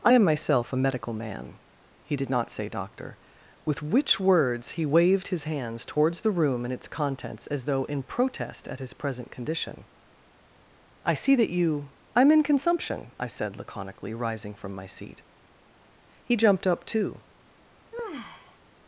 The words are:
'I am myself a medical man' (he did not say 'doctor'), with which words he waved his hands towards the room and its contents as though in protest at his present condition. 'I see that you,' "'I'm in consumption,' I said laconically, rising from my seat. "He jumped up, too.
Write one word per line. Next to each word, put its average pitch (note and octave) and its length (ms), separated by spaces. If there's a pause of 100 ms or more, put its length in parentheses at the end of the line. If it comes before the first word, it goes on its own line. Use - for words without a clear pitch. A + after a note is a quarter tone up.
'I A#3+ 100
am B3 120
myself D3+ 480
a B2+ 60
medical C3 360
man' G#2 460 (440)
(he - 120
did C3 140
not B2 200
say G#2+ 200
'doctor'), G2 500 (460)
with D3+ 180
which F#3 340
words D#3 540
he E3 140
waved F3 420
his E3+ 160
hands B2 420
towards D#3+ 360
the A3 100
room C#3+ 320
and B2 100
its - 140
contents C#3 600
as C3 180
though C3+ 180
in C#3 200
protest - 680
at C3 100
his B2+ 140
present B2 360
condition. - 580 (1160)
'I E3 120
see C4+ 200
that A#3 140
you,' D#3+ 420 (240)
"'I'm C4+ 160
in D#4 120
consumption,' D4 760
I B2 80
said G#2+ 300
laconically, G2+ 580
rising A2+ 400
from G2 220
my F#2+ 100
seat. - 380 (1000)
"He A#3+ 120
jumped G3+ 320
up, - 180
too. G3+ 380 (1600)